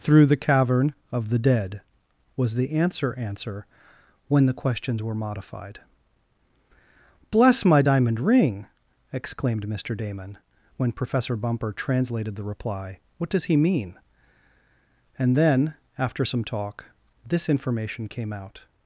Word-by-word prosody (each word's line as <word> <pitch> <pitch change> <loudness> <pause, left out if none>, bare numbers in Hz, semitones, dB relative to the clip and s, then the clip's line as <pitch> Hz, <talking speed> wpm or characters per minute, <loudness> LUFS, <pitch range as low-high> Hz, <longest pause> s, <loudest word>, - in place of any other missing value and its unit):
"Through 150 0 +8
the 145 0 +4
cavern 135 0 +3 0.2
of 120 -3 -3
the 120 - +2
dead," 110 -6 +1 0.5
was 120 -3 -1
the 130 +3 -1
answer 155 -5 0
answer 105 -2 -7 0.6
when 140 -2 +6
the 130 - +1
questions 120 -3 -3
were 110 0 -5
modified. 105 -2 -9 1.5
"Bless 245 +3 +6
my 155 -7 +7
diamond 130 -5 +3
ring!" 135 - +3 0.5
exclaimed 110 -5 -4
Mister 110 +2 -5
Damon, 100 -2 -9 0.4
when 125 -2 -1
Professor 125 0 -3
Bumper 115 0 -3
translated 115 -2 -2
the 105 - -9
reply. 100 -3 -8 0.2
"What 170 +3 -6
does 190 -3 +1
he 165 - +3
mean?" 150 - +1 1.2
And 125 -1 +2
then, 155 -1 +4 0.2
after 130 +1 -2
some 120 -2 -1
talk, 105 -2 -7 0.4
this 170 +4 -1
information 115 - -2
came 105 0 -7
out. 95 -1 -14
120 Hz, 130 wpm, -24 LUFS, 105-140 Hz, 1.5 s, Through